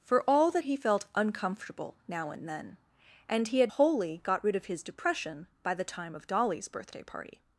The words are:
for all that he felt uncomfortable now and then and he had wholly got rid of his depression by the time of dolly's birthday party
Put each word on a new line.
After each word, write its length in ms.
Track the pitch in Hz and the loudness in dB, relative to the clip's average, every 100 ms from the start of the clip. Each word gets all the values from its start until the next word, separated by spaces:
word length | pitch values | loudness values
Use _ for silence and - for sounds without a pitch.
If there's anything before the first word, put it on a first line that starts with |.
for 220 | - 247 - | 4 2 6
all 240 | 285 330 | 6 6
that 140 | 349 | 2
he 100 | 277 | -2
felt 320 | 277 240 202 - | -2 2 0 0
uncomfortable 800 | - 214 208 190 202 - - - _ - | 0 0 0 -4 -4 -10 -10 -10 _ -8
now 240 | 170 151 | -6 -6
and 160 | 147 165 | -8 -8
then 300 | 156 - 180 _ _ - - - | -8 -10 -18 _ _ -20 -20 -2
and 180 | 226 226 | 0 2
he 120 | 262 | 4
had 120 | 240 | 4
wholly 520 | - 285 220 170 160 | 6 4 6 0 -4
got 200 | - 185 | -2 2
rid 120 | 208 | 2
of 100 | 196 | 0
his 180 | - 175 | -4 -8
depression 640 | - - 349 339 160 151 175 _ | -8 -4 -2 -2 -6 -10 -16 _
by 140 | 180 | -4
the 80 | 180 | -2
time 320 | 185 - 170 | -4 -6 -10
of 120 | 160 - | -12 -2
dolly's 400 | 190 233 170 - | 0 2 0 -6
birthday 360 | - - - | -12 -12 -16
party 380 | - - - - _ | -12 -12 -12 -18 _